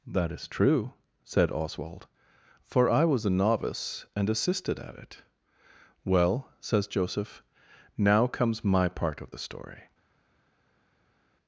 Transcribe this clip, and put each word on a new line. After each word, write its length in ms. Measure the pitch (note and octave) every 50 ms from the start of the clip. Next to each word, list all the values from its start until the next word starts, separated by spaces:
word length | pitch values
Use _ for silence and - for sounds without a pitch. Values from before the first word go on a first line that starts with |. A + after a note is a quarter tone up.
| _
"That 260 | A#2 G2 F#2+ F2 D#2+
is 160 | D#2+ - -
true," 460 | - - - G2 C3 D#3+ B2+ G#2 C3 - _ _ _ _ _ _
said 280 | - - G2+ F2 E2
Oswald; 560 | - D#2 D#2+ D#2 - - D2+ E2 E2+ G2 - _ _ _ _ _ _ _ _ _ _ _
"for 280 | _ _ - B2+ B2 -
I 160 | A2 C3 E3
was 200 | E3+ C#3+ A#2 A2
a 40 | G2+
novice, 760 | F#2 F#2 G2 G#2+ A2+ - - B1 - - - - - - - _ _
and 140 | G#2 G2+ G2+
assisted 500 | A2 - - F3+ F#3+ - - - E2 -
at 160 | - - -
it." 280 | - - _ - - _ _ _ _ _ _ _ _ _ _ - - - _ _ _ _
"Well," 460 | G2 F#2 F2+ F2 F2 G#2 C#3 - _ _ _
says 280 | - - - G#2 G2+
Joseph, 560 | - - G#2 F2+ F2+ - G#2+ G#2 - - - _ _ _ _ _ _ - - - _ _
"now 300 | - G#2 G2+ G#2 G#2+ A#2+
comes 360 | B2 - - B2 A#2 A2+ - -
my 240 | G2 F#2+ F#2 F2+
part 340 | F2+ - - - D#2+ D2+ -
of 100 | - -
the 80 | - -
story. 500 | - - - G1+ - - - - - _ _ _ _ _ _ _ _ _ _ _ _ _ _ _ _ _ _ _ _ _ _ _ _ _ _ _ _ _ _ _ _